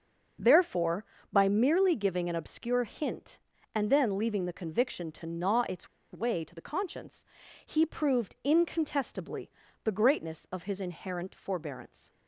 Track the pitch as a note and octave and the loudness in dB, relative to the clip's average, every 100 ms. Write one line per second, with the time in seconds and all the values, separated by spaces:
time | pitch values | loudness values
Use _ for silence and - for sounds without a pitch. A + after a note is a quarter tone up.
0 | _ _ _ - G3 D#4 F4 F3+ E3 F3+ | _ _ _ 0 6 6 6 0 0 0
1 | - - _ G3 G3 G#3 B3+ E4+ F#4+ C4 | -6 -20 _ 4 4 4 4 4 4 2
2 | G3 F3 F3 E3+ D#3+ - A#3 B3 A#3+ - | 0 0 0 -2 -4 -8 -2 -2 -2 -4
3 | C4+ D#3+ - - _ _ _ G#3+ G#3 C#4+ | -4 -4 -12 -20 _ _ _ -2 2 4
4 | A#3+ G3 A3+ G3+ F3+ - E3 E3 B3+ - | 4 2 0 0 -2 -4 -4 0 -2 -2
5 | E3 - E3 E3+ F3+ A#3 - F3+ - _ | -8 -8 -8 -4 0 0 -2 -6 -10 _
6 | _ D#3+ A#3+ F3+ E3 - - D#4+ G4+ B2+ | _ -6 -2 -2 -4 -12 -6 -6 -4 -8
7 | A2+ - - - - - - D#4 D#4+ - | -12 -14 -16 -20 -20 -20 -4 0 0 0
8 | D4 B3 G#3 - C#4 E4 F4 - D4+ C#4+ | 0 2 -2 -6 2 2 2 -2 -2 -2
9 | - - D#3 D3 - _ _ _ - G3 | -2 -6 -6 -8 -8 _ _ _ -4 2
10 | A3+ D4 D#3+ D#3+ - F#3 G3+ F#3+ F3+ E3 | 2 4 -2 -8 -8 -8 -4 -4 -4 -6
11 | F#3+ F3+ F#3 - - F3+ D3+ B2+ A2+ - | -6 -6 -6 -8 -6 -4 -4 -8 -12 -14
12 | - _ | -16 _